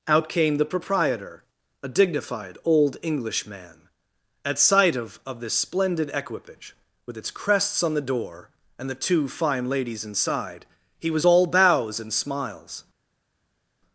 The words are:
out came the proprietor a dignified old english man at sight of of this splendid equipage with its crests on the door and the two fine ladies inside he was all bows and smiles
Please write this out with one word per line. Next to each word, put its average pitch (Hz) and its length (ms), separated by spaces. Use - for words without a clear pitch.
out 156 220
came 156 280
the 147 80
proprietor 135 760
a 135 60
dignified 123 760
old 151 380
english 135 420
man 90 380
at 139 140
sight 196 380
of 113 320
of 120 140
this 117 120
splendid 180 580
equipage 117 640
with 113 120
its 107 120
crests - 540
on 160 100
the 147 80
door 110 480
and 131 100
the 131 60
two 151 320
fine 127 420
ladies 120 340
inside 104 640
he 165 120
was 156 160
all 175 200
bows 147 540
and 110 140
smiles 120 680